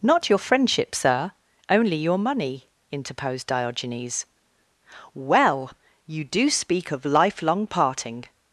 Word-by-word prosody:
"Not 320 +7 +3
your 200 -2 +5
friendship, 260 - +2
sir - - +1 0.4
only 205 -3 +4
your 165 +4 0
money," 170 - -3 0.2
interposed 135 -2 -7
Diogenes. 120 -1 -4 0.9
"Well! 135 -1 +2 0.4
you 155 -1 -8
do 210 - +1
speak 180 - 0
of 145 -2 -6
lifelong 165 +5 +2
parting. 125 - -2
155 Hz, 115 wpm, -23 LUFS, 130-205 Hz, 0.9 s, your